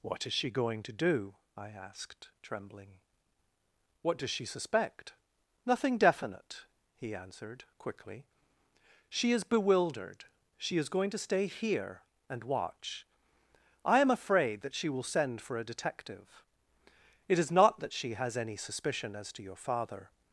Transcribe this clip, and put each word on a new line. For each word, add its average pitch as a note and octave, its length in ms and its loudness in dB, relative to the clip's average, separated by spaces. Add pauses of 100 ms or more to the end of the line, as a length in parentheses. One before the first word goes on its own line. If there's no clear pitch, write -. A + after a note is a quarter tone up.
"What - 240 -6
is A#2+ 80 -6
she - 160 -2
going A2+ 340 -2
to B2 100 -12
do?" A2 420 0 (200)
I G#2 140 -12
asked, - 600 -16 (120)
trembling. G2 600 -12 (1000)
"What E3 160 0
does C3 140 -6
she - 140 -6
suspect?" - 720 -2 (520)
"Nothing B3 320 2
definite," - 680 2 (280)
he G#2+ 220 -6
answered, G#2+ 480 -12 (140)
quickly. G#2 460 -10 (840)
"She A#3+ 240 2
is A3+ 100 2
bewildered. F3+ 840 2 (300)
She - 200 -2
is D3 120 2
going G3 220 0
to G#3 80 -6
stay G3 280 0
here B2 560 -4 (260)
and A#2+ 160 -8
watch. A2+ 640 -4 (760)
I A3 140 8
am C#4 120 6
afraid D3+ 500 2
that C#3 140 -8
she E3+ 140 -2
will C3 140 -2
send C3 380 0
for A#2+ 160 -6
a A#2 80 -4
detective. - 800 -10 (840)
It F3+ 120 4
is E3 120 2
not F#3+ 300 8
that B2 120 -8
she A#2 220 -4
has A#2+ 220 -4
any A2 180 -2
suspicion - 640 -6
as G#2 160 -12
to G#2+ 100 -14
your F#2+ 140 -12
father. A2 540 -4 (220)